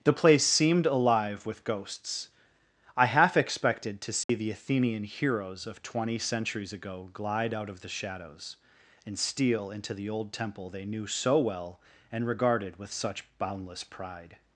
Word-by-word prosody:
The 150 - +6
place 150 -1 +8
seemed 160 +4 +6
alive 110 -6 +2
with 110 -1 -8
ghosts. 100 -4 -5 0.7
I - - +8
half - - +6
expected 100 -1 +1
to 115 - -7
see 115 +2 +1
the 110 -2 -3
Athenian 110 +1 0
heroes 105 -4 -3
of 110 - -12
twenty 115 -1 -3
centuries 110 -2 -3
ago 95 -2 -11
glide 110 +2 -2
out 105 -2 -6
of 95 -2 -13
the - - -13
shadows, 95 -7 -8 0.5
and 100 -2 -9
steal 115 -6 +1
into 105 +2 -7
the 100 0 -7
old 110 0 -5
temple 100 -5 -7
they 95 0 -10
knew 105 +1 -6
so 125 +7 +2
well 90 - -2 0.3
and 115 +1 -3
regarded 120 -7 0
with 100 0 -12
such - - -5
boundless 95 -2 -6
pride." 90 -3 -13
105 Hz, 160 wpm, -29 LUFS, 100-115 Hz, 0.7 s, place